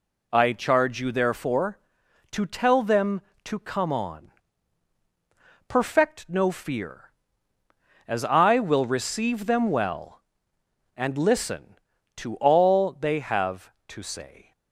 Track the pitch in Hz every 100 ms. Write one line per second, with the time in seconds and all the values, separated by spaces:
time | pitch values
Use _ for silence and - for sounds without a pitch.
0 | _ _ _ 117 120 117 - 127 127 120
1 | 127 123 120 117 139 123 190 - _ _
2 | _ _ _ - 196 - 247 254 214 208
3 | 202 196 _ _ - 214 - 202 175 131
4 | 95 78 82 _ _ _ _ _ _ _
5 | _ _ _ _ _ _ _ 247 226 -
6 | 311 - - 185 190 170 - 123 85 65
7 | - _ _ _ _ _ _ _ _ _
8 | - 117 113 143 185 240 190 143 120 127
9 | - - 233 233 202 240 226 135 98 76
10 | 78 - _ _ _ _ _ _ _ -
11 | 131 135 170 247 - 85 67 _ _ _
12 | _ - 120 110 143 160 185 190 190 135
13 | 151 151 127 107 92 92 - _ - -
14 | 95 - 71 - _ _ _